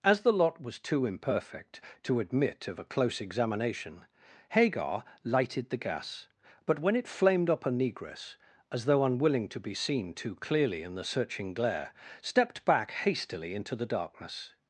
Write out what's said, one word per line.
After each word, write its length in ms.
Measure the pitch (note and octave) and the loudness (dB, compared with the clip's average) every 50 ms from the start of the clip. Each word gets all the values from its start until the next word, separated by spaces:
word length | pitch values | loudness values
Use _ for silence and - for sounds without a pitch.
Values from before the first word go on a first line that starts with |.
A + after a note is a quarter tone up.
| - | 6
As 180 | G3 G#3 G3+ | 6 4 6
the 120 | - A#3+ G#3+ | 4 4 6
lot 260 | F#3+ E3+ E3 - - | 6 4 4 4 -2
was 200 | C3+ A#2+ - - | -10 -10 -10 -10
too 260 | - - D#3+ C#3 B2+ | -2 0 2 2 2
imperfect 720 | A2+ F#2+ - - A2+ G#2 G2+ - - - - - _ - - - - - _ - | 2 0 -2 -2 0 0 0 -2 -4 -14 -16 -16 _ -20 -20 -20 -20 -20 _ -2
to 160 | - B2+ A#2+ | 0 0 0
admit 480 | G#2 - B2 C3+ C#3+ A2 - _ - | 0 0 0 2 2 0 -2 _ -10
of 140 | - F#2 | -8 -8
a 60 | - - | -8 -10
close 360 | _ - C#3 B2+ A#2 - - | _ 0 0 0 0 0 -4
examination, 880 | G#2+ F#2+ F2 A#2+ A#2+ A2 G#2+ G#2 A#2 A#2+ G2+ - - E2 D#2 F#2 - _ _ _ - - - - _ _ | -8 -6 0 0 0 0 0 -2 -2 -2 -4 -6 -10 -12 -14 -16 -20 _ _ _ -20 -20 -20 -20 _ _
Hagar 540 | - A3 A#3 A3 - G#2+ D2+ C#2 F2 A2 - - - _ _ | 4 4 4 4 2 -2 -4 -2 -4 -4 -6 -10 -20 _ _
lighted 460 | A#2 A#2+ C3 C3 A#2+ - C3+ B2+ _ | 0 2 2 2 0 -4 -6 -4 _
the 80 | - | -6
gas, 500 | A#2 - G2 D#2+ D2+ - - - - - _ _ _ _ - - _ _ | -6 -4 -4 -4 -6 -6 -10 -14 -14 -16 _ _ _ _ -20 -20 _ _
but 120 | - D#3 | 0 0
when 180 | D3 D3+ F#3+ G#3+ | 2 2 2 2
it 120 | B3 B3 | 2 -2
flamed 420 | - - - F#3+ F#3+ F#3+ F3+ F3 E3 | -4 0 4 4 6 6 6 4 2
up 160 | D3 - - | 2 0 0
a 60 | C#3 | 0
negress, 680 | B2 B2 C3 B2 G2 - E2+ D2+ C#2+ - - - - _ _ _ _ _ _ _ | 2 2 0 0 -2 -6 -12 -12 -12 -12 -14 -14 -16 _ _ _ _ _ _ _
as 140 | - B2 G#2+ | -6 -2 2
though 220 | C3+ C#3+ C#3 C#3 | 4 4 4 4
unwilling 420 | C3 B2+ B2 D3 D#3+ C#3 B2 G#2+ F#2 | 4 2 2 2 2 2 2 -2 -4
to 100 | - G2 | -8 -8
be 160 | F#2+ G2+ F#2+ | -8 -8 -6
seen 380 | - - - D3 B2+ F#2+ F2 | -6 -2 -2 0 -2 -2 -4
too 240 | E2+ - - A#2 G2 | -8 -8 -8 -8 -8
clearly 460 | - - - D#3 D#3 D3 A#2+ F2+ D#2+ | -8 -4 0 2 2 2 2 0 -4
in 140 | E2 F2+ F2+ | -6 -8 -8
the 80 | F#2 F#2 | -6 -6
searching 500 | - - C3+ A#2 - - - G2+ F#2+ F2+ | -2 -2 -2 -2 -2 -4 -8 -6 -6 -2
glare, 400 | A#2 A#2 A#2 F#2 D#2 C#2+ - - - - - - - | 0 0 0 0 -2 -6 -8 -12 -20 -20 -20 -20 -12
stepped 460 | - - - B3 A#3+ A#3+ - - _ | -12 2 2 2 2 2 -4 -2 _
back 240 | - D#3 A#2+ G#2+ - | 4 4 4 4 -2
hastily 640 | - - - G3+ D#3 - - - - E2 E2 E2+ F#2 | -6 0 0 0 0 0 -4 -6 -6 -6 -6 -6 -6
into 200 | G#2 F#2+ - C3 | -6 -4 -6 -6
the 120 | A2+ A#2+ | -6 -4
darkness. 680 | G#2+ - G#2 - - _ - - - - - - - - _ _ | -2 -2 -2 -2 -4 _ -16 -16 -14 -12 -14 -14 -16 -20 _ _